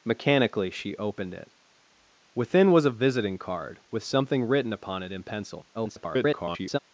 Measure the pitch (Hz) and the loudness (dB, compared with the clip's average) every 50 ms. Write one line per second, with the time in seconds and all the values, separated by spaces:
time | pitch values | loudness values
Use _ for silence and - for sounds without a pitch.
0 | _ 113 113 - - 139 143 139 123 110 - 107 95 92 - - - 101 - - | _ -2 -4 0 4 4 4 6 4 2 2 -2 -2 -2 -4 -6 -8 -8 -6 -4
1 | 104 104 98 - 98 92 90 85 82 _ _ _ _ _ _ _ _ _ _ _ | -6 -6 -4 -6 -8 -8 -8 -12 -14 _ _ _ _ _ _ _ _ _ _ _
2 | _ _ _ _ _ _ _ 123 120 - - 185 196 196 175 165 147 139 120 107 | _ _ _ _ _ _ _ -4 -2 2 6 6 8 8 8 8 6 4 2 4
3 | 123 135 123 123 104 98 95 92 - - 92 85 73 - 85 - _ _ - 113 | 2 2 2 2 -2 -2 -4 -6 -6 -6 -6 -6 -8 -10 -14 -16 _ _ -6 -6
4 | - - - 135 135 131 147 131 120 113 135 143 135 113 107 - - 98 95 92 | -4 0 0 0 2 2 0 0 2 2 2 0 0 -2 -6 -6 -6 -8 -8 -6
5 | 92 92 98 92 87 - 110 107 98 - - 82 - _ _ 113 110 107 - - | -6 -8 -10 -10 -10 -8 -8 -8 -8 -10 -12 -16 -16 _ _ -8 -8 -6 -8 -10
6 | - 85 80 127 131 147 147 - - 82 85 - 92 92 - 143 _ _ | -10 -4 -2 0 0 0 -2 -2 -4 -8 -6 -6 -6 -4 -4 -6 _ _